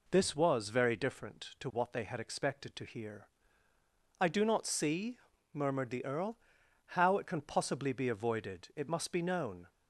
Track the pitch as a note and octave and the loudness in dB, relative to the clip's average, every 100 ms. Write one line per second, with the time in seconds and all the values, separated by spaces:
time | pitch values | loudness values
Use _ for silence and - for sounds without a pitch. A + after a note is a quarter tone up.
0 | _ F#3 F#3 C#3+ E3+ B2+ G#2 A#2+ B2 A2+ | _ 2 2 2 4 4 2 2 4 2
1 | C3+ - A2 G2+ - - C3+ A2+ A#2+ B2+ | -2 -2 -14 -12 -16 -10 -6 -4 -2 -4
2 | G#2+ A#2 A2+ - C#3+ - B2 - G#2 A#2+ | -6 -8 -8 -2 -4 -4 -12 -12 -12 -10
3 | G#2+ G#2 - _ _ _ _ _ _ _ | -10 -12 -18 _ _ _ _ _ _ _
4 | _ _ F3+ G3+ G#3+ A3 - - D3+ E3 | _ _ 2 4 4 2 0 0 0 0
5 | A3 B3 _ _ _ C#3+ C#3 C3+ B2 B2 | -4 -8 _ _ _ -2 0 0 -2 -4
6 | C3+ C#3+ G3+ A#3 _ _ _ _ - - | -2 -2 -4 -6 _ _ _ _ -4 4
7 | F3+ G3 - E3 - F#3+ - D3+ C3+ B2+ | 4 4 0 -6 0 0 0 -2 0 0
8 | B2+ G#2+ A#2 A2 A2 F#2 - - C#3+ E3 | 0 0 0 0 -4 -12 -12 -8 -4 -4
9 | - F3 E3+ F3+ B2+ F2+ F2 _ | -2 -2 0 -2 -2 -8 -16 _